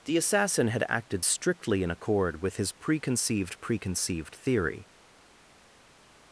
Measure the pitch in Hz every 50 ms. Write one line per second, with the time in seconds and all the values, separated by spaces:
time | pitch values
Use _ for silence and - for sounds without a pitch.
0 | - - 160 165 156 - 214 202 202 196 - - 123 110 107 110 - - 117 117
1 | - - - 92 - - - - - - 175 - - 120 104 95 92 85 85 -
2 | - - 107 101 95 87 78 78 90 95 - - 101 92 - - - - 156 151
3 | - 143 127 117 - - 117 101 95 87 - - - - 117 101 - 98 90 -
4 | - - 92 80 78 - - - - 135 127 107 87 73 - - - - - -
5 | - - - - - - - - - - - - - - - - - - - -
6 | - - - - - -